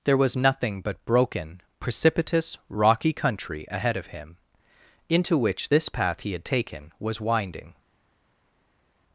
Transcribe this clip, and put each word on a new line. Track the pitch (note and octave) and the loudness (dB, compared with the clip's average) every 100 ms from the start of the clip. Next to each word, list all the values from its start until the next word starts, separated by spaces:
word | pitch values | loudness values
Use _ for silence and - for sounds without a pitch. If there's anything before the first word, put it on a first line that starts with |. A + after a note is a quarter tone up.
There | - C3+ | 4 4
was | C3+ | 4
nothing | B2+ C3+ C3+ A2+ G2 | 4 2 2 -4 -2
but | G#2 G2 | -6 -6
broken, | - A#2+ B2 G2+ D#2 F2+ _ _ | 2 2 2 -2 -8 -14 _ _
precipitous | - - D#3+ - E3 E3 - - _ | -6 -2 0 -2 -2 -2 -2 -10 _
rocky | G#2+ G#2+ A#2 D#3+ | 2 4 4 0
country | - C#3 G#2+ - D#2 - | 0 -2 -2 -8 -8 -6
ahead | G2+ A#2 G#2 | -4 -2 -4
of | - | -8
him, | E2 D#2 E2 _ _ _ _ - _ _ | -14 -14 -18 _ _ _ _ -20 _ _
into | E3+ F3 D#3 | 2 4 4
which | A2 - - | 2 0 2
this | D3+ - | 2 2
path | - F#2 E2+ | -2 -2 -2
he | G#2+ | -4
had | F2+ | -6
taken | - B2+ - D2+ D2+ _ | -2 -2 -2 -10 -14 _
was | G#2+ A2 | -6 -4
winding. | A2 A2+ G2 D#2+ D#2+ - _ _ _ _ _ _ _ _ _ _ _ _ _ | 0 0 -2 -8 -14 -20 _ _ _ _ _ _ _ _ _ _ _ _ _